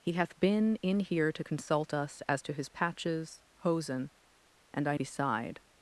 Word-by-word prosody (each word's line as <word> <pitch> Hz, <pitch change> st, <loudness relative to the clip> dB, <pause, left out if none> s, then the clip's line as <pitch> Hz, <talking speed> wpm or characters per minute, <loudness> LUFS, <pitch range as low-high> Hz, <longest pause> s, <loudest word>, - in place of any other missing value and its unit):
He 175 Hz, -, -1 dB
hath 175 Hz, -1 st, 0 dB
been 215 Hz, +4 st, +5 dB
in 190 Hz, +1 st, +2 dB
here 170 Hz, -5 st, +2 dB
to 160 Hz, -, -6 dB
consult 155 Hz, -1 st, -1 dB
us 145 Hz, -1 st, -2 dB
as 140 Hz, -1 st, +3 dB
to 150 Hz, -, -4 dB
his 145 Hz, -2 st, -5 dB
patches, 165 Hz, -1 st, -2 dB
hosen, 155 Hz, -7 st, -1 dB, 0.6 s
and 145 Hz, +1 st, 0 dB
I 145 Hz, 0 st, +2 dB
beside. 140 Hz, 0 st, -1 dB
160 Hz, 165 wpm, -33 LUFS, 145-175 Hz, 0.6 s, been